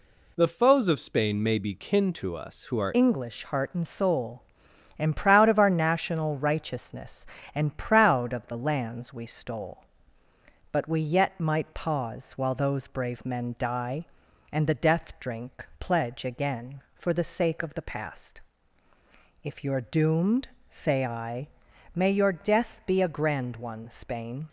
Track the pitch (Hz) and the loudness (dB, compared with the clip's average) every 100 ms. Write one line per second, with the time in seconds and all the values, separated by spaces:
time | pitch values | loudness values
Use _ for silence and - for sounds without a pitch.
0 | _ _ _ - 165 - 247 277 196 143 | _ _ _ 2 2 6 6 6 4 0
1 | - 131 107 104 110 110 101 95 - 202 | 0 0 2 2 2 2 0 -6 0 2
2 | 196 170 95 82 - - - 113 98 247 | 2 -2 -6 -6 -10 -14 -6 -2 0 4
3 | 254 165 120 - - 139 139 175 165 - | 4 2 -6 -10 -6 -4 -2 -4 -6 0
4 | 190 151 113 120 _ _ _ _ _ - | 2 2 -2 -10 _ _ _ _ _ -4
5 | 156 151 202 202 220 214 202 175 160 170 | -2 0 6 8 8 6 6 4 2 0
6 | - 160 156 143 147 156 - 123 - 123 | -2 -2 -2 0 0 0 -4 -10 -10 -14
7 | 127 - - - - 147 151 - - 220 | -14 -16 -16 -18 -10 -2 -2 -4 2 6
8 | 220 127 120 120 - 117 139 147 113 117 | 6 4 0 -6 -6 -4 -2 -2 -2 -8
9 | 120 127 117 - - 110 92 - _ _ | -12 -12 -12 -12 -8 -8 -8 -14 _ _
10 | _ _ _ _ - _ _ 147 156 160 | _ _ _ _ -20 _ _ -4 0 -2
11 | 151 175 190 - 160 156 - - 165 147 | 2 2 2 0 -2 0 -4 -6 -2 -2
12 | 117 113 - - 131 131 139 139 - 131 | -4 -8 -12 -4 -2 0 0 -2 -6 -6
13 | 123 123 127 123 120 120 120 123 123 143 | -6 -6 -6 -4 -4 -4 -4 -2 -4 -6
14 | - _ _ _ _ 156 151 151 156 165 | -8 _ _ _ _ -2 0 2 4 2
15 | - - 127 113 123 - - - - 175 | -2 -10 -8 -8 -10 -14 -18 -14 0 0
16 | 123 123 127 120 143 120 123 139 _ _ | 0 -4 -8 -4 -4 -4 -8 -16 _ _
17 | 180 165 165 - 165 156 151 - - 110 | -2 0 -2 0 -2 0 -6 -8 -8 -8
18 | 101 - - - - _ _ _ _ _ | -10 -12 -18 -20 -20 _ _ _ _ _
19 | _ _ _ _ 147 - 135 135 120 156 | _ _ _ _ -12 -8 -4 -4 0 2
20 | 156 160 185 240 - - _ - - 135 | 4 4 2 0 -2 -20 _ -4 0 0
21 | 127 117 117 120 143 - _ - - 170 | 0 -4 -6 -6 -10 -16 _ -20 -10 0
22 | 190 196 196 170 - 214 240 - - 185 | 2 4 2 2 2 2 2 -8 0 2
23 | 180 143 151 143 123 110 120 110 113 - | 2 0 0 0 -4 -6 -10 -10 -12 -16
24 | - 120 113 127 156 | -8 -8 -6 -10 -10